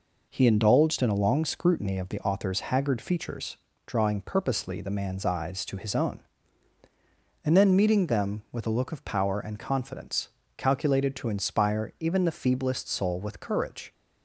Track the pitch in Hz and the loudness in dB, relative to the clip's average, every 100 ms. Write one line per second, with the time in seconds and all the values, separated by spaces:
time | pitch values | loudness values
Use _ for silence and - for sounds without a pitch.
0 | _ _ _ - 127 107 110 127 156 - | _ _ _ 4 4 6 6 6 4 2
1 | 120 101 101 139 156 - 175 180 98 95 | 0 2 2 0 -2 0 0 2 -2 -4
2 | 92 101 - 98 98 92 - 127 143 123 | -4 -4 -2 -2 -2 -4 -2 -2 0 -4
3 | - - - - - - _ _ - 117 | -2 -4 -4 -8 -10 -14 _ _ -4 0
4 | 107 104 - 196 135 113 - 95 87 101 | 0 0 -2 -2 0 -4 -4 -6 -4 -4
5 | 98 95 95 87 80 92 - 98 107 127 | -2 -2 -2 -2 -4 -8 -8 -8 -4 -2
6 | 156 - _ _ _ _ _ _ _ _ | -2 -4 _ _ _ _ _ _ _ _
7 | _ _ _ _ 151 175 202 185 208 214 | _ _ _ _ 4 6 6 6 4 4
8 | 170 110 98 104 _ 120 113 113 127 147 | 2 0 0 -4 _ -6 -2 -2 -2 -6
9 | - 101 98 98 107 107 - 135 127 - | -4 -2 0 -2 -4 -10 -2 -2 -2 -10
10 | 65 - - _ _ - 131 139 147 135 | -6 -8 -8 _ _ -2 0 2 2 2
11 | 135 135 117 104 - - 104 107 110 _ | 0 -2 -4 -2 -2 2 2 2 -4 _
12 | 160 190 175 - 127 127 131 127 - - | -2 0 0 0 0 0 0 -4 -6 -4
13 | 92 90 104 - - 202 - - - _ | -2 -2 -4 -8 -4 -2 -2 -6 -16 _
14 | _ _ | _ _